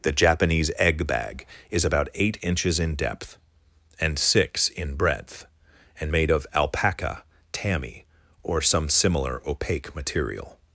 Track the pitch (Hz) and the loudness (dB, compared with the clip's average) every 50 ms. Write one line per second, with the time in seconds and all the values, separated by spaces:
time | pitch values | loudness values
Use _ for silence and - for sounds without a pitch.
0 | - 71 71 - 87 82 82 - 92 85 82 80 78 76 - - 92 85 78 76 | 0 0 2 4 6 4 6 4 4 2 4 2 2 0 0 2 2 2 2 0
1 | 85 71 67 58 57 52 50 - - - - - - _ - 87 82 90 78 73 | -2 -2 -2 -4 -4 -6 -10 -14 -18 -20 -20 -20 -12 _ -2 0 0 2 2 0
2 | 71 - - - 98 107 104 - - 90 87 82 - 92 82 85 82 80 78 76 | 0 -2 -2 -2 0 0 0 -2 -4 -2 -2 0 0 0 0 0 0 -2 -2 -2
3 | - 55 - - - - - _ _ _ _ _ _ _ _ _ _ _ - - | -4 -4 -4 -8 -14 -16 -16 _ _ _ _ _ _ _ _ _ _ _ -6 -4
4 | 82 80 76 71 - - - 110 - - - - - - - - 87 73 69 69 | -2 -2 0 0 0 4 4 4 2 2 0 -2 -2 -2 -2 -4 -6 -6 -2 2
5 | 90 82 65 50 - - - - - _ _ _ _ _ _ - _ _ _ - | 2 2 2 0 -6 -14 -16 -16 -16 _ _ _ _ _ _ -20 _ _ _ -8
6 | 76 76 78 82 80 80 80 76 73 - - 73 73 69 - - - 101 - - | -4 0 2 2 4 4 2 2 0 -2 0 0 0 0 0 0 0 0 0 0
7 | - 64 - - - _ _ _ _ _ - - - 104 92 73 65 64 - - | -6 -6 -6 -8 -16 _ _ _ _ _ -10 -4 -2 0 0 -2 -4 -8 -14 -18
8 | - _ _ _ _ _ _ _ - - 85 80 - - - 82 78 73 - - | -20 _ _ _ _ _ _ _ -6 -2 -2 2 2 4 2 2 2 2 2 4
9 | - 95 85 71 67 65 64 62 - 71 71 - - - 82 73 - - - - | 4 4 2 2 0 -2 -4 -6 -6 -6 -6 -4 -2 -4 -4 -4 -4 -10 -10 -8
10 | - - - 85 73 55 50 50 - - - _ _ _ | -8 -2 -2 -2 -2 -2 -6 -8 -12 -14 -18 _ _ _